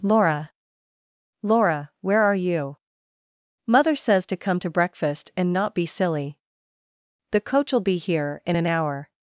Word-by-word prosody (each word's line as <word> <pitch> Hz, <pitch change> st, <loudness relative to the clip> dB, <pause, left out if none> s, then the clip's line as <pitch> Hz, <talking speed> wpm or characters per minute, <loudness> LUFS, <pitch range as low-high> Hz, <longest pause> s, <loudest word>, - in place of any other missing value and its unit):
"Laura! 180 Hz, -8 st, +2 dB, 0.9 s
Laura, 195 Hz, -10 st, +2 dB
where 205 Hz, +3 st, +3 dB
are 200 Hz, -1 st, +4 dB
you? 170 Hz, -7 st, -3 dB, 0.9 s
Mother 285 Hz, +7 st, +5 dB
says 200 Hz, -9 st, +2 dB
to 190 Hz, -, -3 dB
come 185 Hz, -1 st, -2 dB
to 180 Hz, -, -4 dB
breakfast 165 Hz, -3 st, -2 dB
and 180 Hz, -1 st, 0 dB
not 195 Hz, +3 st, -1 dB
be 175 Hz, -, 0 dB
silly. 155 Hz, -4 st, -2 dB, 0.9 s
The 210 Hz, -, +2 dB
coach'll 270 Hz, +2 st, +1 dB
be 190 Hz, -2 st, 0 dB
here 155 Hz, -4 st, -3 dB
in 175 Hz, 0 st, 0 dB
an 170 Hz, 0 st, 0 dB
hour." 155 Hz, -4 st, -2 dB
180 Hz, 140 wpm, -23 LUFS, 155-205 Hz, 0.9 s, Mother